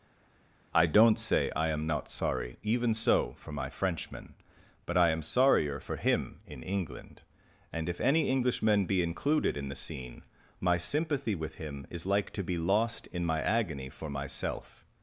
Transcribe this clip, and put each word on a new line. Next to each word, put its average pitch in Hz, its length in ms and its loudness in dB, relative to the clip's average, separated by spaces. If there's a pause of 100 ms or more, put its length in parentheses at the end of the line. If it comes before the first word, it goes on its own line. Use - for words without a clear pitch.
(720)
I 85 120 6
don't 107 340 6
say 76 360 2
I 80 140 0
am 78 160 -2
not 78 220 -2
sorry, 64 540 -2
even 117 320 2
so, 80 420 2
for - 160 -10
my 69 180 -4
Frenchman. 80 640 -4 (520)
But 87 100 -2
I 87 140 6
am 80 120 0
sorrier 85 580 2
for 80 200 -6
him 95 500 -2
in 67 160 -10
England. 69 600 -4 (500)
And 80 160 -2
if 87 100 -6
any 135 320 0
Englishmen 113 540 2
be 92 180 0
included 101 540 0
in 69 120 -4
the 67 60 -6
scene 64 480 -6 (380)
my 87 160 4
sympathy 143 580 0
with 78 200 -4
him 71 340 -6
is - 160 -6
like 98 260 0
to 98 120 -4
be 87 140 -2
lost 101 560 0
in 87 120 0
my 80 160 0
agony 80 480 -2
for 78 200 -8
myself. 71 760 -4 (180)